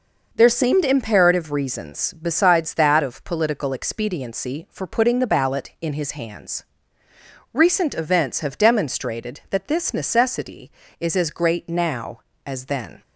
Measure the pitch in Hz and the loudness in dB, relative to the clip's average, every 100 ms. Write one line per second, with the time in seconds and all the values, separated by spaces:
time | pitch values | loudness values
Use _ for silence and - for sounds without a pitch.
0 | _ _ _ - 233 - 247 381 294 269 | _ _ _ 4 4 6 2 2 4 0
1 | 220 208 175 175 156 147 135 117 78 71 | 2 4 6 4 0 -4 -2 -6 -10 -8
2 | - 160 160 - 190 170 156 - 151 151 | -8 -6 -6 2 4 4 0 0 2 2
3 | 139 - - 165 156 143 147 131 - - | 0 -8 -6 -2 -2 -2 -4 -4 -6 -4
4 | 208 170 120 - 127 143 - - 180 - | -2 -2 -6 -6 -6 -6 -10 -10 -6 0
5 | 226 247 240 160 135 135 - _ 160 147 | 2 2 2 2 2 -2 -6 _ -4 -4
6 | 143 151 117 92 67 - - _ _ _ | -6 -6 -10 -12 -10 -12 -12 _ _ _
7 | _ _ - - _ 240 349 - 339 160 | _ _ -20 -20 _ 2 2 4 0 -2
8 | 156 180 139 - 139 - 214 240 147 - | 0 2 2 -2 -6 4 4 4 -2 -4
9 | 127 117 120 143 _ 196 - 330 - 190 | -6 -6 -8 -12 _ -4 -2 -4 -2 -6
10 | - 233 247 - - 92 - _ - _ | 0 2 2 -2 -8 -12 -20 _ -20 _
11 | 165 180 160 - 170 170 - 170 170 123 | -2 0 -2 0 0 0 -2 -2 -2 -2
12 | - 117 _ _ - 131 131 139 98 57 | -8 -12 _ _ -8 -8 -4 -6 -6 -16
13 | _ | _